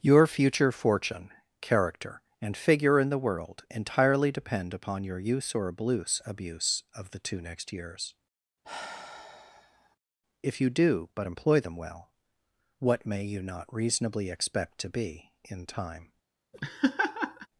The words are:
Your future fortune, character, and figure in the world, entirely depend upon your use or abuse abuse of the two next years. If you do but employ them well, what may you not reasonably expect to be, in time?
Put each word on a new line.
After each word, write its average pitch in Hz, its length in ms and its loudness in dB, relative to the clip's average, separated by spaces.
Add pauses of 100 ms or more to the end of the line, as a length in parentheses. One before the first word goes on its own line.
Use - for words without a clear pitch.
Your 147 220 10
future 135 460 4
fortune, 101 580 0 (320)
character, - 600 0 (180)
and 104 160 -4
figure 147 420 4
in 139 120 2
the 139 80 -2
world, 87 500 -4
entirely 139 600 2
depend 95 420 -6
upon 98 300 -6
your 92 160 -6
use 120 340 -2
or 101 140 -2
abuse 110 580 -2
abuse 92 580 -4 (100)
of 92 160 -12
the 104 100 -12
two 92 220 -6
next 85 320 -10
years. 85 400 -10 (2250)
If 139 180 -4
you 131 80 4
do 123 460 2
but 101 140 -6
employ 147 340 2
them 85 160 -8
well, 82 320 -12 (720)
what 123 260 2
may 101 180 -2
you 101 200 -4
not 92 280 -10
reasonably 110 600 -2
expect - 480 -4
to 92 100 -8
be, 90 540 -8
in 90 240 -12
time? 82 460 -10 (1500)